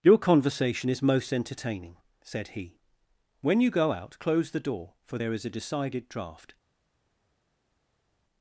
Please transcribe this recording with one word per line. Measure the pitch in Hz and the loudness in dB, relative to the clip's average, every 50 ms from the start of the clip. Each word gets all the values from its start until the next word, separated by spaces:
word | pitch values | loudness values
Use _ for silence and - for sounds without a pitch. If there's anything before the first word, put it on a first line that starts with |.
| - | 10
"Your | 170 214 | 8 8
conversation | 220 - 185 175 147 131 139 - - 135 123 117 - - 127 | 8 6 6 4 6 4 2 -2 0 -2 -2 -2 -2 -2 -2
is | 127 - | -2 2
most | 135 135 135 131 - - | 2 2 2 2 0 -2
entertaining," | 135 123 113 - 127 - - 120 107 95 90 85 87 _ _ _ _ _ _ | -4 -4 -4 -6 -10 -8 -6 -6 -6 -6 -10 -14 -20 _ _ _ _ _ _
said | - - 110 104 - | -10 -8 -8 -8 -8
he. | - 110 92 87 _ _ _ _ _ _ _ _ _ _ _ _ _ _ | -10 -10 -10 -10 _ _ _ _ _ _ _ _ _ _ _ _ _ _
"When | - 139 190 233 | 0 2 2 4
you | 247 247 | 2 2
go | - 175 156 156 | 2 2 2 2
out | 113 87 90 - - _ | 0 -4 -6 -14 -18 _
close | - 170 160 165 160 - | -2 0 0 0 0 -2
the | - 156 | -6 -6
door, | 143 147 117 92 82 85 _ _ _ | -4 -4 -6 -6 -8 -14 _ _ _
for | - - | -10 -8
there | 117 117 113 | -6 -4 -4
is | 113 107 - | -4 -4 -6
a | 117 | -6
decided | - 113 - - 156 143 139 135 127 127 120 _ | -8 -8 -8 -6 -4 -4 -4 -4 -6 -8 -10 _
draught." | - 120 95 82 80 - - - - _ _ _ _ _ _ _ _ _ _ _ _ _ _ _ _ _ _ _ _ _ _ _ _ _ _ _ _ _ _ _ _ _ _ _ _ _ | -10 -10 -8 -10 -12 -18 -20 -20 -20 _ _ _ _ _ _ _ _ _ _ _ _ _ _ _ _ _ _ _ _ _ _ _ _ _ _ _ _ _ _ _ _ _ _ _ _ _